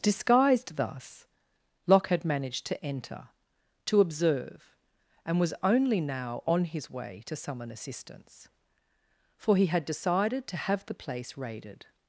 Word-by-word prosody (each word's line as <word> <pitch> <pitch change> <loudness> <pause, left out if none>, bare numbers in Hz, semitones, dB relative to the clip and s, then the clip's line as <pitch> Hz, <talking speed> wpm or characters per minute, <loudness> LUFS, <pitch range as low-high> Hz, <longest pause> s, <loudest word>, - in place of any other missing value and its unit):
Disguised 240 - +4
thus, 135 -4 -6 0.6
Locke 190 0 +7
had 175 -2 0
managed 140 -5 -2
to - - -5
enter, 135 -4 -8 0.6
to 210 -1 +6
observe, 160 -6 -1 0.5
and 165 +1 +1
was 175 -2 +1
only 230 +2 +4
now 130 -5 -5
on 175 +2 +3
his 160 -4 -7
way 110 -6 -10
to 155 - -6
summon 135 -6 -8
assistance. 110 -1 -13 0.9
For 210 -3 +3
he 195 - +6
had 175 -2 0
decided 195 - -1
to 180 - -6
have 195 +2 -2
the - - -7
place 125 -4 -9
raided. 110 -6 -10
165 Hz, 140 wpm, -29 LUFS, 130-195 Hz, 0.9 s, Locke